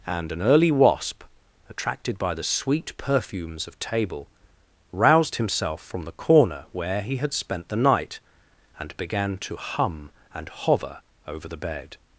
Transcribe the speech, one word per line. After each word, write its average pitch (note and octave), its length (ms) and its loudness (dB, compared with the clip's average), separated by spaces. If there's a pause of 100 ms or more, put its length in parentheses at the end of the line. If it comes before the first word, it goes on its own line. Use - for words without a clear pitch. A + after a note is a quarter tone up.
And E2+ 260 -4
an D#2+ 100 -6
early D#3 300 6
wasp, C3+ 520 4 (460)
attracted - 480 -4
by F2+ 160 -2
the D#2+ 100 -6
sweet - 540 -2
perfumes F2+ 680 -4
of - 120 -18
table, F2 500 -4 (640)
roused C#3+ 440 4
himself F2 460 -2
from F2+ 240 -8
the D#2+ 60 -10
corner G2 600 4
where F2+ 300 -2
he A#2 160 -6
had C#3+ 160 -4
spent - 360 -6
the G#2+ 60 -2
night, A2+ 440 2 (600)
and - 180 -10
began G2 400 -2
to - 180 -10
hum D#2+ 560 -4 (220)
and D#2+ 160 -10
hover C#2+ 500 0 (280)
over D#2 200 -8
the D#2+ 120 -10
bed. D2+ 400 -8 (200)